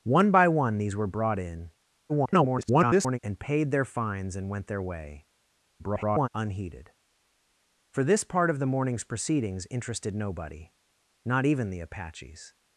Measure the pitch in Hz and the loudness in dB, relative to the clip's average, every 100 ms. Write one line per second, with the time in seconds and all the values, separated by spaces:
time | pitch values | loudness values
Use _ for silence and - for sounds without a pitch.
0 | 113 147 208 185 175 156 123 107 104 101 | 4 6 8 8 6 6 2 0 0 -2
1 | 104 104 110 101 87 85 85 _ _ _ | -2 0 0 0 -4 -8 -12 _ _ _
2 | _ 147 131 190 131 127 117 131 - 185 | _ 0 4 4 4 0 4 4 6 4
3 | 131 127 104 98 - 147 151 139 131 - | 2 -2 -4 -6 -2 0 2 0 0 -2
4 | 110 98 95 95 98 101 - 101 92 85 | -4 -4 -6 -6 -6 -6 -6 -6 -4 -8
5 | 73 76 _ _ _ _ _ _ 98 104 | -10 -14 _ _ _ _ _ _ -6 -2
6 | 104 107 131 110 107 95 92 67 73 _ | 0 0 0 -2 -4 -4 -8 -12 -20 _
7 | _ _ _ _ _ _ _ _ _ - | _ _ _ _ _ _ _ _ _ -2
8 | 135 214 - 180 170 143 135 131 131 120 | 2 2 0 0 2 0 0 0 -2 -4
9 | - 110 - 151 107 92 92 123 117 113 | -6 -8 -2 -2 -2 -6 -6 -8 -6 -6
10 | 110 104 104 85 78 76 80 _ _ _ | -4 -4 -4 -6 -10 -12 -20 _ _ _
11 | _ _ 113 127 139 143 107 90 82 98 | _ _ -2 2 2 2 -2 -6 -10 -12
12 | 82 - 64 80 - _ _ | -12 -14 -18 -18 -20 _ _